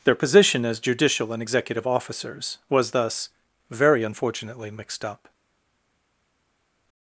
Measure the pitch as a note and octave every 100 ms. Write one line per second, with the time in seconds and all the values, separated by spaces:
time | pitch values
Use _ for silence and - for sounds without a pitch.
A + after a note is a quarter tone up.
0 | - A#2+ C3+ F3+ G3 C3 A#2 A2+ B2+ A#2+
1 | D3 - A2 A2+ A2+ B2 - A#2 B2+ B2+
2 | - - B2 - - - _ C3+ A2+ C3
3 | A2+ - - _ _ _ _ A#2 D3 C3+
4 | A2 G#2+ B2 - A2 B2 G#2+ G#2+ G2+ -
5 | G#2+ G#2 - _ _ _ _ _ _ _
6 | _ _ _ _ _ _ _ _ _ _